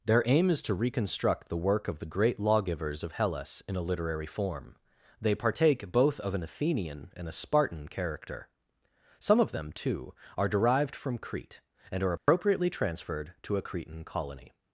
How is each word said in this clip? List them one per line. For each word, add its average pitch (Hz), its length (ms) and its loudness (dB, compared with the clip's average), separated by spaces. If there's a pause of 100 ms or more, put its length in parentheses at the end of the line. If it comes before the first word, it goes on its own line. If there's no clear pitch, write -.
Their 117 220 4
aim 160 240 6
is 160 140 2
to - 100 0
reconstruct 104 760 0
the 85 80 -2
work 98 300 2
of 78 120 -4
the - 80 -6
great 98 320 2
lawgivers 87 640 0
of 85 100 -6
Hellas 80 540 -2
in 98 80 -2
a 92 60 0
literary 82 440 -2
form. 82 500 -6 (460)
They 107 140 2
partake 117 560 2
both 131 300 4
of 98 120 -2
an 95 80 0
Athenian 87 760 -4
and 85 120 -6
a 80 40 -6
Spartan 82 560 0
character. 78 640 -6 (680)
Some 220 200 4
of 226 120 2
them 76 200 -6
too 78 440 -4 (220)
are 98 120 2
derived 123 460 2
from 123 240 -6
Crete, - 420 -10 (300)
and 92 100 -2
are 92 120 2
appropriately 175 560 2
transferred 80 640 -4 (100)
to 101 140 0
a 98 40 0
Cretan 80 460 -8
colony. 71 480 -6 (200)